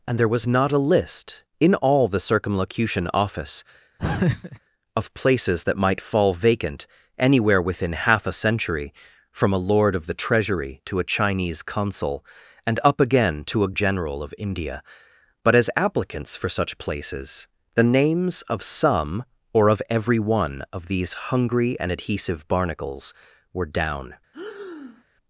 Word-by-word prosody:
And 120 -1 -3
there 115 - +5
was 120 +1 +1
not 130 +3 +3
a 145 - +3
list, 140 0 0 0.2
in 170 +7 +6
all 135 - +3
the 100 -1 -2
Circumlocution 100 -1 -1
Office, 100 0 -1 1.3
of - - -4
places 120 -10 +2
that - - -1
might 95 -1 +1
fall 100 -3 +2
vacant 90 - 0 0.3
anywhere 115 -7 +5
within 90 -1 -4
half 110 +4 +2
a - - -2
century, 85 -10 0 0.4
from 100 - +1
a 95 - +1
lord 105 +1 +2
of 85 -3 -5
the - - -5
Treasury 95 - -1
to 95 - -4
a 90 - -1
Chinese 95 -5 0
consul, 100 -9 -3 0.4
and 115 0 0
up 145 0 +4
again 120 - +3
to 110 - 0
a 95 - 0
general 95 -8 -2
of 75 - -11
India, 95 -6 -7 0.6
but 115 0 +5
as 120 -1 +6
applicants - - -2
for - - -4
such - - -2
places, 70 -2 -4 0.3
the 115 - +5
names 155 +8 +3
of - - -5
some 85 +11 +2 0.3
or 105 -2 +5
of 110 -1 +3
every 115 +1 +1
one 105 -11 -1
of 90 -3 -10
these 90 -2 +1
hungry 120 -1 -1
and 90 0 -3
adhesive 90 -5 -3
Barnacles 85 -6 -3 0.4
were 90 -1 -4
down. 75 -5 -4
100 Hz, 145 wpm, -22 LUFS, 90-115 Hz, 1.3 s, in